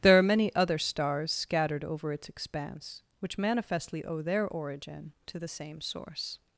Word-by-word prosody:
There 190 -1 +12
are 185 - +10
many 210 0 +5
other 175 -3 +4
stars 150 0 0
scattered 155 -3 +1
over 155 -1 -4
its 145 - -9
expanse 150 0 -8 0.2
which 190 -1 -6
manifestly 195 - -1
owe 160 -2 -4
their 200 +6 +1
origin 150 -1 -8 0.2
to 175 - -8
the 170 - -6
same 150 0 -10
source. - - -5
160 Hz, 165 wpm, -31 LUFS, 150-185 Hz, 0.2 s, There